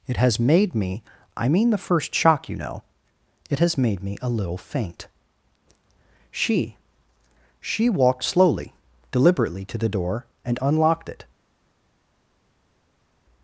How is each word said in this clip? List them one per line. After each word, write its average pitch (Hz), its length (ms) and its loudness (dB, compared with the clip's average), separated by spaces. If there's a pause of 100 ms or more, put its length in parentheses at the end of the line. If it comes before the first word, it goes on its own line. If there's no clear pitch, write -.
'It 127 100 -2
has 120 220 2
made 156 340 2
me, 98 300 -4 (340)
I 110 100 -2
mean 202 220 2
the 220 80 2
first - 360 -2
shock, - 360 2
you 90 60 -4
know, - 280 -10 (680)
it 147 100 -4
has 170 180 0
made 110 240 0
me 98 200 -6
a 123 80 -4
little 98 280 -4
faint.' - 500 -8 (1200)
She - 480 -2 (800)
She - 280 -2
walked 135 360 2
slowly, 139 500 2 (380)
deliberately 107 540 2
to - 120 -8
the 110 120 -2
door, 95 360 -2 (180)
and 120 160 -2
unlocked 156 480 0
it. - 180 -16 (2250)